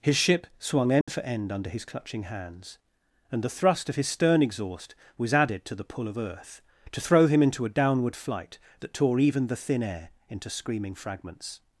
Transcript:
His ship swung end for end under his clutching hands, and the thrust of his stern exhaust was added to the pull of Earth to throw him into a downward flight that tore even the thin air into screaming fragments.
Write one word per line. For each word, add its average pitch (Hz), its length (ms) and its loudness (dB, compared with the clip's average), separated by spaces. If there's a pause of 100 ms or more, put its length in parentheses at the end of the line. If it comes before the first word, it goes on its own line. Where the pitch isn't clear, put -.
His 143 160 2
ship 180 300 2 (100)
swung 127 340 2
end 143 200 2
for - 100 -6
end 110 300 -4
under 98 180 -4
his 110 160 -8
clutching - 380 -10
hands, 90 560 -12 (520)
and 113 120 -2
the 120 100 -4
thrust 185 340 2
of 147 100 -4
his 139 100 0
stern 165 340 4
exhaust 101 540 -2 (200)
was 117 180 0
added 143 320 2
to 127 100 -8
the 98 80 -10
pull - 240 -8
of 104 100 -8
Earth 98 440 -10 (300)
to 139 100 -8
throw 165 260 6
him 151 160 6
into 131 220 2
a 107 100 -6
downward 131 400 2
flight - 420 -8 (220)
that - 160 -12
tore 127 240 2
even 139 260 4
the 117 100 -2
thin 123 280 -2
air 87 260 -8 (180)
into 104 220 -10
screaming 101 460 -6
fragments. - 680 -12 (200)